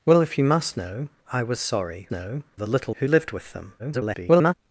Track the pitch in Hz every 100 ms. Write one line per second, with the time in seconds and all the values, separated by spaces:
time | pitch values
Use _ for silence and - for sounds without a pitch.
0 | - 170 156 - 139 160 - - 90 104
1 | 143 _ - 127 117 120 - 110 87 85
2 | 95 90 92 143 - - 104 131 - 113
3 | 135 156 - 98 - 90 95 _ 120 139
4 | 107 98 90 175 165 180 _